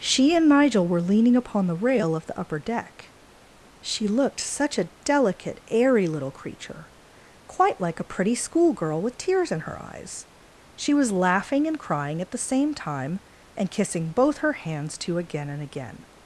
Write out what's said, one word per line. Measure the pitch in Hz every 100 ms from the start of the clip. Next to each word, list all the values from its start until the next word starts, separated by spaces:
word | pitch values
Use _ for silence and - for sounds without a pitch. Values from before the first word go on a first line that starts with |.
She | - - 269
and | 339 320
Nigel | 285 294 220 175
were | 175
leaning | 175 208 233
upon | 247 240 208 185
the |
rail | 165 240 254 165
of | 160
the | - -
upper | 180 156
deck. | 185 233 - - - - - - - - - -
She | - - 214
looked | 220 247 -
such | - - 285 -
a | 170 -
delicate, | - 285 226 180 165 - -
airy | 220 254 233 175
little | 156 135
creature, | - - - - 160 160 - - - - -
quite | - - 381 -
like | 175 -
a | -
pretty | - 190
schoolgirl | 240 - 330 339 220 160 156
with | 214 -
tears | - 381 339
in | 160
her | - -
eyes. | - - - - - - - - -
She | - -
was | 285 254
laughing | 190 185 185 - 277 311
and | 311
crying | - 151 143 160
at | 185
the | 240
same | - 262 294
time, | 294 - 143 131 185 - - -
and | - 190
kissing | - 196 170 165
both | 160 277 285
her | 302
hands | - 165 151 156 -
to | - 175
again | 170 151 143
and | 143
again. | 143 147 120 85 - -